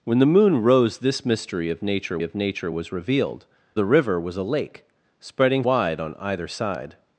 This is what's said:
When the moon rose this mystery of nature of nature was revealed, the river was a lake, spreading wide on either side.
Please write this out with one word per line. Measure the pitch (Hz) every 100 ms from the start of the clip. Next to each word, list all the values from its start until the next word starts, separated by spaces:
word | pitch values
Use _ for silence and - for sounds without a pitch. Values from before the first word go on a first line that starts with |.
When | - 120
the |
moon | 139 185 214 143
rose | 110 131 117 -
this | 127 135
mystery | 123 113 - 92 82
of | 82
nature | 101 98 - 85
of | 82 101
nature | 101 92 87
was | 82 85
revealed, | 92 90 135 90 60 _ _ _ 107
the |
river | 98 151 123 87
was | 85 90
a |
lake, | 98 143 85 - _ _ _ _
spreading | - - 131 135
wide | 123 127 92 80
on | 80 -
either | 101 95 80
side. | - 107 80 71 - _